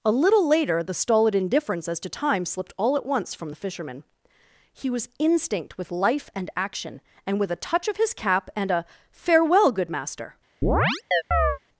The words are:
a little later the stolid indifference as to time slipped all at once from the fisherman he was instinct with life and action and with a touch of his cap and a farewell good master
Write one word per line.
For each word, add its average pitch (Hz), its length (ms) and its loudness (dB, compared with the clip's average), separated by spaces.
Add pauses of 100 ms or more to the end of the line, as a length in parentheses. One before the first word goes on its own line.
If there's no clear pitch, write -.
a 220 80 2
little 349 360 4
later 269 340 2
the 180 140 -6
stolid 220 400 2
indifference 185 520 0
as 170 140 -4
to 185 80 -10
time 220 360 -2
slipped - 320 -6
all 254 200 0
at - 80 -4
once 254 300 -4
from 156 160 -10
the 151 60 -10
fisherman 151 480 -10 (680)
he - 180 -6
was 240 280 -2
instinct 311 580 0
with 180 160 -8
life 202 420 0
and 185 220 -6
action 165 460 -8 (240)
and 196 120 -2
with 196 140 0
a 170 40 0
touch - 320 -2
of 415 100 -4
his 440 160 2
cap 196 420 -2
and 190 160 -2
a 170 140 0 (240)
farewell 330 640 4
good 180 180 -2
master - 460 -8 (1400)